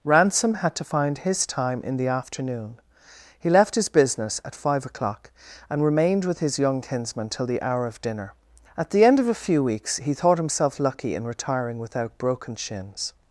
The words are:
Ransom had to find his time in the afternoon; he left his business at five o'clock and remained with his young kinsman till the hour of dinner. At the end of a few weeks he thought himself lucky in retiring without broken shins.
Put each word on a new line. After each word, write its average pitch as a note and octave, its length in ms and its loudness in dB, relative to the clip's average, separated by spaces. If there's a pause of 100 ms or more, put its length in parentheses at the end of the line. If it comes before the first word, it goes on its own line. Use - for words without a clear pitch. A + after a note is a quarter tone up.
Ransom F#3+ 520 4
had F3+ 200 -2
to - 80 -8
find C#3+ 360 0
his F#3 280 -2
time B2+ 380 -4
in C3 140 -4
the B2+ 100 0
afternoon; B2+ 720 -6 (580)
he E3+ 120 -2
left G3 260 6
his A3 140 0
business B2 560 2
at B2 100 -12
five C#3+ 320 -2
o'clock - 460 -8 (380)
and D3 140 0
remained E3 400 2
with F3+ 140 -2
his C#3+ 220 -2
young C3+ 220 0
kinsman A#2 500 -6
till B2+ 160 -4
the B2 160 -2
hour B2 240 -2
of A2 160 -10
dinner. G#2+ 320 -6 (420)
At E3 140 -4
the G#3 140 6
end C4+ 140 8
of A#3+ 80 2
a A3+ 160 -2
few D#3 200 2
weeks A2+ 340 -2
he C#3 160 -2
thought F3 240 4
himself D#3 420 -2
lucky C3 360 -2
in G#2+ 100 -6
retiring A#2+ 540 -4
without A#2 400 -6
broken B2+ 380 -4
shins. G2 580 -10 (160)